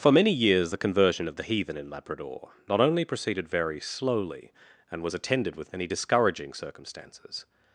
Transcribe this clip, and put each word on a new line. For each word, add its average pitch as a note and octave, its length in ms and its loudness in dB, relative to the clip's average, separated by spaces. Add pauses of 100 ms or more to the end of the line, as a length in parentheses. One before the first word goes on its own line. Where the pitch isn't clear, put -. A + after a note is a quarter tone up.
For D3 100 8
many F#3+ 200 8
years G2 400 4
the F#2+ 80 -4
conversion F#2 500 2
of D2 80 -8
the - 80 -10
heathen F#2+ 320 -4
in C#2+ 140 -10
Labrador, C#2+ 600 -10 (180)
not G2+ 100 2
only D#3+ 240 2
proceeded F#2+ 460 -4
very D#2+ 320 -2
slowly, G2 720 -4 (360)
and E2+ 120 -8
was E2 120 -4
attended F#2+ 440 -2
with D#2 160 -12
many F#2 160 -6
discouraging E2+ 640 0
circumstances. - 960 -16 (300)